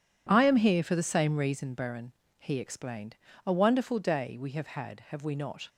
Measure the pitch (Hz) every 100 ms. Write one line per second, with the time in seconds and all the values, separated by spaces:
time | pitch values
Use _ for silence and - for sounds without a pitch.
0 | _ _ - 208 277 262 214 175 160 170
1 | 165 175 151 151 139 139 139 123 123 120
2 | 120 _ _ _ - 135 117 - 127 113
3 | 107 - _ - - 180 214 254 - 233
4 | 180 147 120 120 135 147 147 - 113 107
5 | - 151 151 143 139 - -